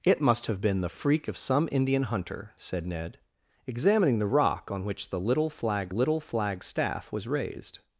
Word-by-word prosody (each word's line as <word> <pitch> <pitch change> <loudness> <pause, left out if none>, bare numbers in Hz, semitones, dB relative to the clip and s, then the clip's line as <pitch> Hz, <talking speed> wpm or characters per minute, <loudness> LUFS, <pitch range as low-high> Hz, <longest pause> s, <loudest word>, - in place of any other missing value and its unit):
"It - - +5
must 120 0 +3
have 105 -4 -2
been 100 -2 +1
the 85 - -2
freak 145 - 0
of - - -4
some 145 +4 +2
Indian 135 0 +3
hunter," 110 -8 -4
said 90 -2 -4
Ned, 85 -2 -6 0.5
examining 150 - +4
the 105 -2 0
rock - - +3
on 95 -1 -3
which 100 0 -5
the 95 - -2
little 130 - +1
flag 105 -9 -2
little 130 +10 +1
flag 105 -8 -2
staff - - -2
was - - -5
raised. - - -4
115 Hz, 190 wpm, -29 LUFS, 95-135 Hz, 0.5 s, It